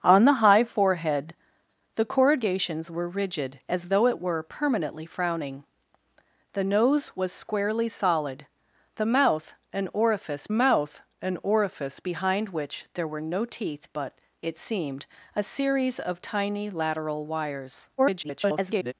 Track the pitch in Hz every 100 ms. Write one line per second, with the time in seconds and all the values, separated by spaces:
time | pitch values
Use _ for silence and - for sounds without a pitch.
0 | 175 196 240 254 220 208 240 - 196 175
1 | 160 147 156 - _ _ _ _ _ -
2 | 220 - 262 294 226 185 - 160 165 165
3 | 175 185 196 170 131 135 - 180 175 196
4 | 247 - 180 165 - - 294 226 151 156
5 | 165 - 180 165 139 135 - _ _ _
6 | _ _ _ _ _ 196 196 202 240 294
7 | - - 185 - - 208 202 226 226 -
8 | 190 165 147 135 143 _ _ _ _ -
9 | 220 254 269 156 - - _ 196 196 202
10 | 226 208 - 143 - 214 262 196 147 -
11 | _ _ 185 185 190 220 202 - 139 -
12 | 185 160 190 190 214 170 147 - - -
13 | 160 151 160 180 233 - 190 147 - 151
14 | 135 _ _ _ 165 165 - 214 147 139
15 | - - - - 202 - 277 269 254 247
16 | - 175 - 208 202 208 208 175 160 156
17 | 156 151 151 160 151 139 127 - - -
18 | 262 185 147 139 202 156 185 196 131